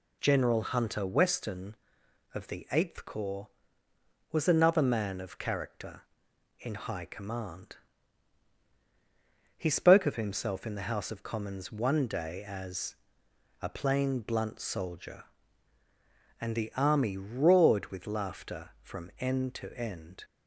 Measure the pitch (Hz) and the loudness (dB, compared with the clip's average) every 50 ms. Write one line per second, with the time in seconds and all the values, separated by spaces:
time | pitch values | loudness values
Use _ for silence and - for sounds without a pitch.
0 | _ _ _ _ - 143 139 139 127 120 117 110 104 - - 123 117 107 - 107 | _ _ _ _ 2 4 4 6 6 4 4 2 0 0 0 0 0 0 0 -2
1 | 101 95 101 135 180 185 - - - 107 92 92 92 101 110 _ _ _ _ _ | -2 0 4 4 4 4 2 -4 -4 -6 -6 -6 -8 -10 -12 _ _ _ _ _
2 | _ _ _ _ _ _ - 107 98 - 101 87 - - 123 151 190 175 - - | _ _ _ _ _ _ -10 -10 -6 -6 -8 -8 -6 0 2 2 2 0 -6 -14
3 | - - - 110 104 98 98 98 101 - _ _ _ _ _ _ _ _ _ _ | -14 -10 -6 -6 -4 -4 -4 -6 -8 -12 _ _ _ _ _ _ _ _ _ _
4 | _ _ _ _ _ _ - 160 - 185 165 160 165 165 160 165 139 127 123 113 | _ _ _ _ _ _ -2 0 4 4 6 6 6 6 6 4 4 4 2 2
5 | 107 98 95 92 92 90 - _ - 117 104 90 78 - _ _ - 87 85 82 | 0 -2 -4 -6 -8 -10 -10 _ -4 -2 -2 -2 -4 -8 _ _ -14 -14 -14 -16
6 | - _ _ _ _ _ _ _ _ _ _ _ - 123 104 - - - 107 90 | -20 _ _ _ _ _ _ _ _ _ _ _ -8 -8 -8 -6 -6 -6 -6 -6
7 | 87 - - - 101 104 117 120 110 92 82 92 95 _ - - _ _ _ _ | -6 -10 -10 -10 -8 -6 -6 -6 -6 -8 -10 -12 -16 _ -20 -20 _ _ _ _
8 | _ _ _ _ _ _ _ _ _ _ _ _ _ _ _ _ _ _ _ _ | _ _ _ _ _ _ _ _ _ _ _ _ _ _ _ _ _ _ _ _
9 | _ _ _ _ _ _ _ _ _ _ _ _ - 156 - - - 175 185 202 | _ _ _ _ _ _ _ _ _ _ _ _ -2 -2 -2 6 8 8 8 10
10 | - 151 - - 110 101 95 - - 110 98 92 - 113 104 101 92 98 117 107 | 8 2 -2 0 -4 -2 -4 -4 -2 -2 -4 -2 -4 -6 -6 -4 -4 -2 -2 -2
11 | - - 110 - _ - - 107 101 101 98 95 90 - 113 107 113 131 151 156 | -2 -4 -8 -10 _ -6 -4 -4 -4 -4 -6 -8 -8 -8 -6 -2 0 2 2 2
12 | 135 110 - 87 80 80 85 95 104 104 98 95 95 92 92 - - - - _ | 0 0 -2 -4 -4 -4 -6 -8 -8 -8 -8 -8 -8 -8 -8 -8 -8 -10 -12 _
13 | _ _ _ _ _ _ _ _ _ _ _ _ - 90 - - - 135 139 139 | _ _ _ _ _ _ _ _ _ _ _ _ -6 -6 -6 -2 0 0 2 2
14 | 139 135 135 123 107 - 113 110 110 107 - - - - - 107 92 90 87 80 | 2 0 0 -2 -2 0 0 0 0 -2 -6 -8 -10 -6 -4 -4 -4 -4 -6 -10
15 | - - - - - _ _ _ _ _ _ _ _ _ _ _ _ _ _ _ | -12 -14 -14 -14 -16 _ _ _ _ _ _ _ _ _ _ _ _ _ _ _
16 | _ _ _ _ _ _ _ _ 120 117 113 113 110 110 - - 139 147 151 147 | _ _ _ _ _ _ _ _ -4 -2 0 -2 -2 -2 0 2 2 4 4 4
17 | 127 104 95 98 98 101 117 127 143 170 185 185 170 143 110 101 - - 98 92 | 2 0 -2 -4 -8 -8 -2 4 6 8 8 10 8 8 6 4 0 -6 -10 -8
18 | - 107 107 107 101 95 87 - - - 90 82 82 - - - - - - 92 | -6 -4 -4 -2 -2 -4 -6 -10 -10 -10 -10 -10 -10 -14 -20 -20 -18 -12 -10 -10
19 | 85 92 - - 131 127 131 131 131 131 - - - 95 - - 120 110 92 82 | -10 -10 -10 -6 -4 -2 -2 -2 -2 -4 -6 -10 -12 -10 -8 -6 -6 -6 -6 -10
20 | 80 82 92 - - _ _ _ _ | -12 -16 -16 -18 -20 _ _ _ _